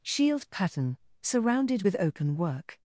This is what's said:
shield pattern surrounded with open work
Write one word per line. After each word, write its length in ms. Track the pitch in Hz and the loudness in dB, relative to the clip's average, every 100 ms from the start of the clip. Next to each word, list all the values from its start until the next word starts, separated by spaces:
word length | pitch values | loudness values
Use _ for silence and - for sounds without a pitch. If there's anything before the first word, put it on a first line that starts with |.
shield 460 | - - 285 294 - | -6 2 2 2 -4
pattern 480 | - 185 - 127 127 - - | -2 -2 0 -4 -4 -14 -10
surrounded 640 | - 247 226 247 269 247 | -2 0 2 2 0 2
with 160 | 196 180 | 2 2
open 380 | 165 - 147 147 | -2 0 -2 0
work 420 | 170 135 - - _ | -2 -4 -10 -20 _